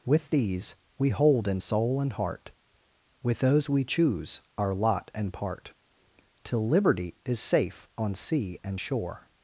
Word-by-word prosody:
With 155 +4 +2
these 105 - 0 0.2
we 140 +1 +2
hold 140 -7 +4
in 95 -1 0
soul 115 +8 +1
and 140 -3 -2
heart, - - -6 0.7
With 120 -1 0
those 140 +3 +3
we 140 -1 +2
choose 130 - 0
our 100 -2 -1
lot 105 0 0
and 105 -4 -4
part, 90 - -8 0.7
Till 110 -2 -2
Liberty 115 - +2
is 125 -3 +3
safe - - +3
on 110 -3 -2
sea 105 - 0
and 95 -1 -6
shore. 95 - -5
115 Hz, 155 wpm, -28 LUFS, 100-140 Hz, 0.7 s, hold